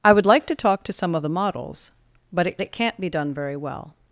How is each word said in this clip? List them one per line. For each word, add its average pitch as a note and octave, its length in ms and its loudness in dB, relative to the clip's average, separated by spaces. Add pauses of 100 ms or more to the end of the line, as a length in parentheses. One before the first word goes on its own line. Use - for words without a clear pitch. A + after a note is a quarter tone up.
I G#3 100 8
would G3+ 120 6
like A#3+ 220 4
to D#4+ 80 -2
talk G3 280 0
to - 100 -6
some F3 200 -2
of D#3 100 -2
the D3+ 60 -4
models, F3 640 -4 (400)
but F3 140 0
it - 140 -6
it G3 120 -6
can't A#3 300 -4
be F#3 80 -4
done D3 240 -4
very C#3+ 240 -6
well. C#3+ 380 -12 (160)